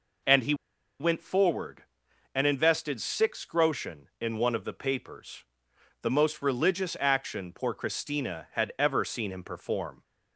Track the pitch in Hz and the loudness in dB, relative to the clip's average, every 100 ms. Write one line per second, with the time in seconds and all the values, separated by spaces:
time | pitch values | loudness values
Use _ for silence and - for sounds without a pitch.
0 | _ _ - 135 120 147 _ _ _ _ | _ _ 2 4 4 -2 _ _ _ _
1 | 156 165 - 190 190 113 78 67 _ _ | 0 0 0 2 4 2 -6 -12 _ _
2 | _ _ _ 131 147 139 160 156 - 120 | _ _ _ 0 2 4 4 4 -2 -4
3 | - - 214 - - 170 165 151 98 76 | -4 0 0 0 -4 2 2 2 -8 -10
4 | 69 _ 117 113 120 117 101 - 135 135 | -18 _ -4 0 0 0 -4 -4 -4 -4
5 | - 71 - - _ _ _ _ _ _ | -6 -16 -16 -18 _ _ _ _ _ _
6 | 117 135 151 - 139 123 165 180 185 - | 0 4 2 2 -2 2 2 0 -6 -2
7 | 139 135 - 104 90 - 123 107 110 - | 0 0 -2 -6 -8 -4 -4 -2 -4 -4
8 | - 147 117 82 - - 110 - 143 135 | -4 -4 -4 -6 -6 -4 -4 0 0 0
9 | 98 - 104 92 90 87 - 104 80 69 | -2 -4 -6 -6 -8 -10 -4 -4 -4 -10
10 | _ _ _ | _ _ _